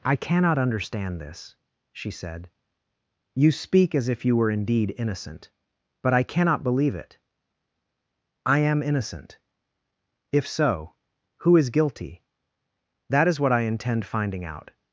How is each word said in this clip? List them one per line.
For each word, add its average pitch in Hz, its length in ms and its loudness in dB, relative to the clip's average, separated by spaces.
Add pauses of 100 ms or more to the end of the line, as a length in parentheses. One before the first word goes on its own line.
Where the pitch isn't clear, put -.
"I 139 120 2
cannot 170 420 0
understand 104 640 -2
this," - 340 -16 (380)
she - 160 -10
said. 87 400 -12 (840)
"You 147 160 6
speak 185 420 2
as 123 140 0
if 123 180 -4
you 123 120 4
were 113 140 2
indeed 107 460 0
innocent, 92 540 -8 (500)
but 127 120 2
I 127 100 4
cannot 170 400 0
believe 127 320 0
it!" - 220 -14 (1300)
"I 143 140 2
am 151 220 0
innocent!" 131 580 -6 (920)
"If 143 160 0
so, 92 460 -2 (460)
who 175 180 6
is 143 120 4
guilty?" 117 540 -2 (840)
"That 143 180 4
is 156 140 0
what 139 100 2
I 120 100 4
intend 113 440 -2
finding 98 400 -4
out." 78 260 -12 (220)